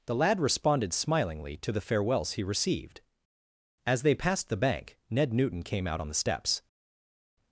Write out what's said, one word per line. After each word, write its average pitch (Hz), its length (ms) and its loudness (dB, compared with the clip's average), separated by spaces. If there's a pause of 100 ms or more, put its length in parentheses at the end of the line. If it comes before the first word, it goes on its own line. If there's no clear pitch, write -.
The 120 100 -2
lad 180 240 2
responded 135 540 2
smilingly 80 640 -2
to - 140 -4
the 104 100 -2
farewells 107 520 0
he 107 100 -4
received. 104 580 -4 (840)
As 123 160 2
they 143 140 6
passed - 340 0
the 110 80 0
bank, 98 400 -2 (120)
Ned 123 240 0
Newton 113 300 0
came 92 240 -2
out 80 140 -2
on 78 80 -6
the 76 60 -8
steps. - 480 -2 (880)